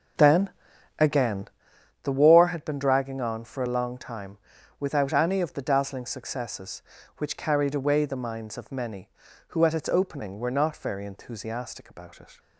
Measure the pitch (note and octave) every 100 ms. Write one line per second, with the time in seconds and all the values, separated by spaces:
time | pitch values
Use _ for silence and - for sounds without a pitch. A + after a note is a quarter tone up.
0 | _ - D3 E3+ G3 _ _ _ _ -
1 | D3+ C#3+ B2 G2 G2+ _ _ _ _ _
2 | - C3+ D3 E3 F3 E3+ - C#3+ C3+ C3+
3 | C3+ C3+ A#2+ A2+ A2+ - B2 B2 B2 B2+
4 | - A2+ G2 G2+ _ - - _ C#3 D3
5 | C#3 D3 E3+ F#3+ E3+ - C3+ C#3 C#3 C3
6 | B2 C3 - C#3 A#2+ - F#2+ - _ -
7 | - _ D3 - - D3 C#3+ C#3 C#3 D3
8 | D3 C3 B2 A2+ A2 B2 A2 C3 A#2 G2+
9 | F2+ _ - - _ E3 E3 D#3 - F3+
10 | F#3+ C#3+ G#2 G2+ B2 C3+ D#3 - A#2+ G2
11 | G2+ F#2+ - A2+ A2+ A#2 B2 - - -
12 | F2 - - - _